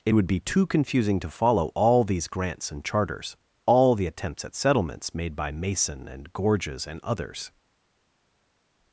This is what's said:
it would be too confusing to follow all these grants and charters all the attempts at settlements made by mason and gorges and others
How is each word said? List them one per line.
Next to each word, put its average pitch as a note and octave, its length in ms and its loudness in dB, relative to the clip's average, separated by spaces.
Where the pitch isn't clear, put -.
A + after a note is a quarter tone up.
it A2 120 4
would G#2+ 140 6
be F#2 120 2
too F#3+ 300 2
confusing A#2 520 2
to D#2+ 100 -6
follow G#2+ 440 0
all A#2 300 6
these F#2 240 -2
grants F2+ 420 -6
and D2 140 -10
charters F2 520 -4
all B2+ 300 6
the G2 100 0
attempts - 380 -8
at C2+ 100 -14
settlements G#2 580 0
made E2 240 -6
by D2+ 140 -4
mason D2+ 580 -4
and C2+ 260 -16
gorges F#2 520 0
and D#2 160 -12
others - 500 -8